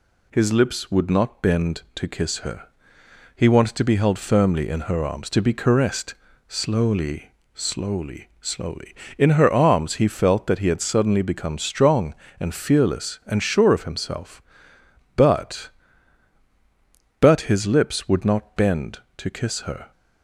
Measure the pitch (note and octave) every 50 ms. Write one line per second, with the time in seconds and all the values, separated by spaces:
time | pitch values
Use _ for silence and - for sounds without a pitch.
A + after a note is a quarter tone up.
0 | _ _ _ _ _ _ - A#2+ A2 G#2+ A2 A2+ B2+ B2 - - - - G2 F#2
1 | F2 F2+ F#2 G2 G#2+ - _ _ - G2 E2+ E2+ E2+ E2 D#2+ - - _ _ -
2 | - E2+ - - E2+ D2 - - - C#2+ A1 - - _ _ _ _ _ _ _
3 | _ _ - - - - _ - B2 A#2 A#2 A#2 A2+ A2 - - A#2+ A#2+ A2 G2
4 | G#2+ G#2+ G2 - - - A2 G#2 G2+ F#2+ F2 D#2+ D2 - D#2+ D#2+ D#2+ - F2+ E2
5 | D#2 C#2 C#2 C#2+ - - - A#2 G2+ A#2+ A2+ - - C3 A#2+ C3+ C3+ G#2+ - -
6 | - - - _ _ _ _ _ _ _ - - - - G#2+ A2+ A#2 A2+ G#2+ F#2
7 | D#2 D2 D2 - - _ _ _ _ _ _ - - - - - F#2+ G2+ G2+ F#2
8 | D#2 C#2 B1+ - - _ _ _ - - - - - E2+ - - - - - -
9 | - - - - C#3 D#3 D#3 D3+ D3+ - - A#2+ D3+ E3 A#2 D#2+ D#2 D#2 - -
10 | A2 G#2 - - G#2 F#2 F#2+ G#2+ - - F#2+ F2+ G2 F2+ E2 - - - - A2+
11 | G#2+ G#2+ G#2 G2 F#2+ F#2 E2+ - - D#2+ D#2 - - - - - C3+ C#3+ D#3 B2
12 | F2 D2+ - - - - _ - - E2+ - - - - C#3 D3 C3+ F#2 C2+ -
13 | - - - - _ - G#2+ G#2 - - - G3+ A3+ G#3 A2 E2 - - F2 -
14 | - - - E2+ F2+ - - - _ _ _ - - - _ _ _ _ _ _
15 | _ _ _ - C3 D3+ F#2+ - - - - - - - _ _ _ _ _ _
16 | _ _ _ _ _ _ _ _ _ _ _ _ _ _ _ _ _ _ _ _
17 | _ _ _ _ - C#3+ D#3+ - - - G#2+ F#2+ G#2+ G2 A2+ D3+ B2+ - - -
18 | - - G2 F2+ - G#2 G#2 G#2+ - _ _ - G#2 G2+ F2+ D#2 C2+ A1 - -
19 | _ _ _ - - F#2 - - - - - - - - D2 - - - _ _
20 | _ _ _ _